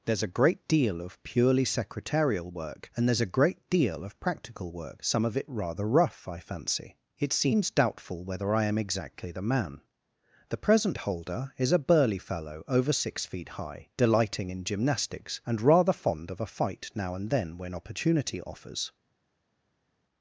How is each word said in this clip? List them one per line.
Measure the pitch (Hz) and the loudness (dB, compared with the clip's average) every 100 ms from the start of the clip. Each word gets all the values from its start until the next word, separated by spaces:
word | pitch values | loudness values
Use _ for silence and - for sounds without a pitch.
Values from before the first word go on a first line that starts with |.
There's | - 104 | 0 -2
a | 101 104 | -2 4
great | 143 202 - | 2 2 0
deal | 156 117 85 | 2 2 0
of | 90 - | -8 -12
purely | - 120 123 131 | -2 4 4 4
secretarial | 131 - 113 113 - 151 147 98 87 | 2 -2 -6 -8 -4 0 2 0 -2
work, | 87 78 - - | -6 -8 -8 -10
and | - 120 | 0 2
there's | 110 | 2
a | 107 127 | 0 4
great | 156 - _ | 4 2 _
deal | 180 117 76 | 2 2 0
of | 98 - | -8 -6
practical | - - - - 87 | -6 -6 -12 -10 -8
work, | 85 73 - | -8 -10 -8
some | - 120 | -2 0
of | 113 113 | 0 -2
it | - | -4
rather | 120 87 82 107 | -4 -4 -2 2
rough, | 135 131 - - | 4 2 -2 -10
I | 87 | -10
fancy. | - 87 - - - _ _ _ | -8 -8 -6 -6 -8 _ _ _
It | 143 | -4
seems | - 139 214 - | 0 2 2 2
doubtful | - 117 - - 87 | 2 2 0 -10 -8
whether | 90 92 98 | -6 -4 0
I | 110 107 | 2 2
am | 107 | 0
exactly | 101 95 73 - 90 | -2 -4 -6 -10 -8
the | 90 | -4
man. | 104 131 85 71 _ _ _ _ _ _ _ | -2 0 -2 -8 _ _ _ _ _ _ _
The | 113 | -2
present | - 214 208 - | 4 4 2 -2
holder | - 87 85 92 135 - | -4 -4 -4 -4 -6 -2
is | 127 | 2
a | 170 | 2
burly | 135 165 123 95 | 4 6 6 0
fellow | - 85 78 78 - | -4 -6 -6 -10 0
over | 127 127 | 2 2
six | 143 107 - | -2 -4 -6
feet | - 92 76 | -8 -8 -8
high, | - 80 78 - - | -8 -8 -10 -14 2
delighting | 117 110 113 - 92 | 4 4 2 -2 -6
in | 92 | -6
gymnastics, | 92 101 131 135 - - - - - | -4 -2 0 0 -4 -8 -10 -10 -4
and | 113 | 2
rather | 120 170 175 | 6 6 6
fond | - - 80 85 | 2 -2 -2 -8
of | 92 | -6
a | - | -8
fight | - 113 - - 107 | -2 -4 -4 -8 -6
now | 92 | -4
and | 92 104 | -4 -2
then | 131 85 82 | -2 -2 -8
when | 90 | -8
opportunity | 87 - - 160 165 - 92 | -8 -8 -2 2 2 0 -6
offers. | - 80 - - - _ _ _ _ _ _ _ _ _ _ _ _ _ | -10 -14 -10 -8 -8 _ _ _ _ _ _ _ _ _ _ _ _ _